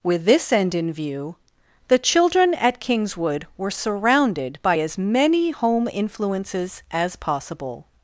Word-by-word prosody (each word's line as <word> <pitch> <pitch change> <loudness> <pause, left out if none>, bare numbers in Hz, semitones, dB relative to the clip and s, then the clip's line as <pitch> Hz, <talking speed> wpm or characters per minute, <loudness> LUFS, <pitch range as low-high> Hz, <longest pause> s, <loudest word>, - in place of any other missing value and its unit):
With 175 -2 -1
this 270 +8 +4
end 195 -6 +2
in 165 -1 -2
view, 150 0 -8 0.5
the 255 0 +5
children 350 +5 +4
at 245 -4 +1
Kingswood 195 - -2
were 195 +2 -4
surrounded 205 - +1
by 180 -4 +3
as 155 +2 -3
many 300 - +2
home 230 -4 0
influences 195 -3 -5
as 170 +2 -2
possible. 140 -4 -7
195 Hz, 135 wpm, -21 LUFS, 165-245 Hz, 0.5 s, the